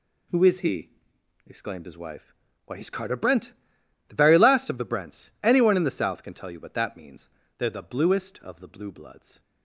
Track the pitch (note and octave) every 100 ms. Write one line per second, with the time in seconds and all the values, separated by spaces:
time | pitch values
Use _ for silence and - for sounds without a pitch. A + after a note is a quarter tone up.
0 | _ _ _ F3 F#3 F#3 E3+ F2+ - _
1 | _ _ _ _ _ - G#2+ F#2 E2+ E2
2 | E2 D2 _ _ _ _ _ F#2+ G#2+ -
3 | G#2+ B2+ A#3 C4+ - _ _ _ _ _
4 | _ G#2+ D3+ E3 A#3 C4+ - B2+ A2+ G#2+
5 | E2 - - _ G#3+ C4 A3+ F#3+ D#3 -
6 | G#2 F2+ - F2+ F#2 E2+ E2 A#2 A2+ E2+
7 | D2 C2 - _ _ _ A#2+ G2+ F2 B2
8 | E3+ G3 - - F#2 F2+ F#2 - G2+ -
9 | C#2 - - - _ _